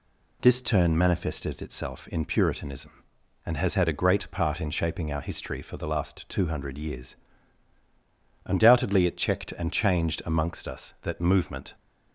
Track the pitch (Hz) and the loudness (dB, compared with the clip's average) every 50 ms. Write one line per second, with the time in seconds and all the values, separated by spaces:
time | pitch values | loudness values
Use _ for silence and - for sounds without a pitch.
0 | _ _ _ _ _ _ _ _ - 127 123 - - - 117 95 87 85 80 80 | _ _ _ _ _ _ _ _ 4 6 6 6 0 2 2 4 4 4 4 4
1 | 90 90 87 - - 87 78 - - 90 73 - 80 - - - - 67 65 - | 4 4 2 2 -2 -6 -6 -4 -6 -6 -6 -6 -10 -10 -6 -6 -6 -6 -8 -10
2 | - - - 82 76 - - 110 95 82 73 - 78 71 67 69 - - - - | -12 -6 -4 -4 -4 0 2 2 2 2 2 -2 -8 -8 -8 -10 -12 -16 -20 -20
3 | _ _ _ _ _ _ _ _ _ - 78 73 87 87 - 101 87 82 76 76 | _ _ _ _ _ _ _ _ _ -6 -4 0 0 0 2 2 2 2 0 2
4 | 87 90 95 104 - - - - 87 78 76 - 82 76 - - 85 85 80 - | 2 2 2 2 0 -6 -2 0 0 0 0 -2 -4 -4 -2 -2 -2 -2 -2 -2
5 | 80 76 73 71 - - 80 - - - 73 67 73 - - 73 78 76 78 76 | -4 -4 -4 -4 -4 -6 -6 -6 -6 -6 -8 -8 -8 -10 -8 -6 -4 -2 -2 -2
6 | 73 - - - - _ - 104 92 80 80 73 69 69 65 73 78 78 67 62 | -2 -4 -10 -14 -10 _ -2 0 0 0 0 -4 -4 -6 -6 -6 -4 -4 -6 -6
7 | 64 - - _ _ _ _ _ _ _ _ _ _ _ _ _ _ _ _ _ | -10 -14 -18 _ _ _ _ _ _ _ _ _ _ _ _ _ _ _ _ _
8 | _ _ _ _ _ _ _ _ _ - 95 85 107 113 123 123 - 104 98 95 | _ _ _ _ _ _ _ _ _ -2 2 6 8 8 8 8 4 2 4 4
9 | 90 87 - - - - 98 - - - - - 85 82 - - - 101 92 87 | 4 4 0 -2 -2 -2 -2 -2 -4 -12 -6 -4 -4 -2 -2 0 2 2 2 2
10 | 82 80 - - - 82 80 80 78 85 - - - 73 65 - - - - _ | 0 0 -2 -4 -4 0 0 0 0 0 -4 -6 -8 -8 -8 -8 -12 -14 -14 _
11 | - 85 85 - 85 87 95 95 82 - 69 67 - - - _ _ _ _ _ | -8 -8 -6 0 2 4 4 4 2 0 -8 -10 -10 -14 -20 _ _ _ _ _
12 | _ _ | _ _